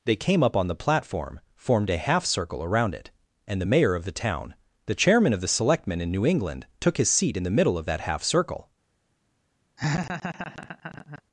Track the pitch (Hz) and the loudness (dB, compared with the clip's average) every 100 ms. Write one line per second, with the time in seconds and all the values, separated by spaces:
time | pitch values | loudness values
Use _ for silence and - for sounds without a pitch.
0 | - 110 - 190 123 101 90 85 - 151 | 0 0 2 4 4 2 0 -2 0 0
1 | - 90 69 67 _ _ - 113 104 85 | -2 -6 -6 -12 _ _ 0 2 2 0
2 | 131 175 - - 82 64 85 110 113 76 | 0 0 0 -4 -4 -6 -2 0 0 -4
3 | - _ _ _ - 98 90 143 123 90 | -14 _ _ _ -6 -4 2 4 4 2
4 | 87 - 113 78 60 - _ _ - 107 | -4 -4 -4 -4 -8 -16 _ _ -6 2
5 | - 233 185 98 92 - 117 160 - 85 | 4 6 6 2 0 0 2 0 0 -4
6 | 85 95 123 180 90 65 - _ 175 - | -2 0 2 2 -2 -8 -14 _ 0 2
7 | 113 - 175 92 87 117 170 87 78 80 | 0 2 0 0 0 2 2 0 -2 -4
8 | - 78 - 165 - - - _ _ _ | -4 -4 0 0 -2 -8 -12 _ _ _
9 | _ _ _ _ _ _ _ - 151 165 | _ _ _ _ _ _ _ -6 -2 -2
10 | - 165 180 165 165 - - 170 160 - | -2 -8 -8 -10 -12 -14 -16 -16 -16 -16
11 | - 147 _ | -18 -20 _